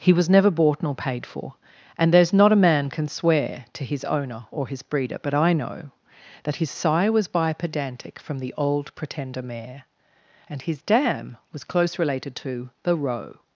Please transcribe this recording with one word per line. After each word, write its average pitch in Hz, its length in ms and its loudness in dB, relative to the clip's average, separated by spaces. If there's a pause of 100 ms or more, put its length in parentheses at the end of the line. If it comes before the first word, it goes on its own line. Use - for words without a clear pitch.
He 180 120 6
was 170 180 2
never 196 180 6
bought 156 320 2
nor 147 140 -2
paid 127 320 -6
for, - 260 -12 (420)
and 165 160 4
there's 175 220 6
not 202 180 8
a 220 40 6
man 160 340 4
can 151 180 -4
swear 143 680 0
To 143 120 -8
his 131 200 -6
owner 135 440 -4
or 139 180 -4
his 131 140 -8
breeder, - 400 -4
but 139 140 -2
I 165 180 4
know, 147 380 -6 (500)
That 151 140 -4
his - 160 -4
sire 175 400 0
was 220 160 0
by 160 260 -2
Pedantic 147 640 -8
from 135 200 -6
the 131 180 -6
Old 143 380 -2
Pretender 131 480 -8
mare 123 400 -10 (680)
And 143 140 -8
his 156 180 -4
dam 151 560 0 (160)
was 151 100 -10
close 175 360 -2
related 139 380 -2
to 127 340 -8 (100)
The 175 160 0
Roe. 120 440 -4 (140)